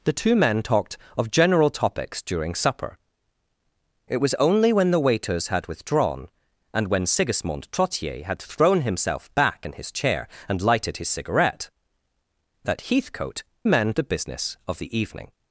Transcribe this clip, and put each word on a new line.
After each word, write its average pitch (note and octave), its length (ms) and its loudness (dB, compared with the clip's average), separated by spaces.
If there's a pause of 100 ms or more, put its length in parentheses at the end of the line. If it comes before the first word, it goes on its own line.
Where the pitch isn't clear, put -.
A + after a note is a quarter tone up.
The D#3 100 2
two A3+ 220 2
men A2+ 280 4
talked - 340 0 (180)
of A2+ 140 -2
general D#3+ 400 4
topics - 540 -4
during E2+ 320 -4
supper. - 420 -4 (1080)
It B2+ 100 -4
was B2+ 180 2
only G#3+ 380 4
when F#3+ 160 4
the F3 100 2
waiters A2 480 0
had F2+ 200 -2
withdrawn, D#2+ 600 -2 (460)
and A2 140 0
when F#2 180 2
Sigismond F2+ 680 -2
Trottier D2 520 -4
had F#2 180 -6
thrown F3 400 2
himself F#2 540 -4
back C3+ 320 0
in D2+ 80 -8
his - 180 -12
chair E2+ 380 -2 (200)
and F#2 140 0
lighted G#2+ 360 0
his - 100 -8
cigarette, A2+ 640 -2 (920)
that - 200 -4
Heathcote - 600 -4 (240)
men A2+ 300 2
the D#3+ 60 0
business - 540 -6 (100)
of F2 120 -6
the G2 180 -6
evening. - 340 -6 (200)